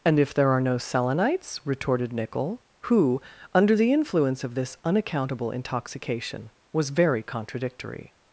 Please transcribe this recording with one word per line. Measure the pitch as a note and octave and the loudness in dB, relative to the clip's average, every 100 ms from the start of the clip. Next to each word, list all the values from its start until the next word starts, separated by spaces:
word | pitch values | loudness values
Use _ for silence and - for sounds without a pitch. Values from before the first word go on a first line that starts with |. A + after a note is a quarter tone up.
"And | E3+ D3+ | 4 4
if | C#3 | 2
there | - C3+ | 4 4
are | C3 | 4
no | C3 B2 | 2 0
Selenites?" | - C3 B2 C#3+ A3+ F#4 - - | 0 0 2 0 0 -2 -6 -10
retorted | C#3 C3+ - B2 A#2+ | -4 -2 0 0 0
Nicholl, | A#2 A2 B2+ C#3+ A#3+ _ _ | -4 -4 -4 -4 -6 _ _
who, | - A#3 C#3+ C3 - - - | 0 4 4 0 -6 -20 0
under | F3+ G3+ | 2 4
the | G#3+ A#3 | 4 4
influence | D4 D4+ E3+ C3+ C3 | 2 2 2 2 0
of | B2+ | -4
this | A#2+ B2+ - | -4 -6 -4
unaccountable | E3 G#3 - D#3 C3 B2 A#2 | 0 0 0 -4 -4 -4 -4
intoxication, | B2 - B2 - - - A#2 - G#2+ A2 _ _ | -6 -4 -6 -6 -10 -6 -6 -6 -12 -14 _ _
was | D#3 C#3 | -4 -2
very | C#3+ F3 A#2+ | 2 2 2
contradictory. | - A#2+ G#2 B2 B2+ - A2 - - _ _ | -2 -8 -6 -6 -6 -8 -12 -12 -14 _ _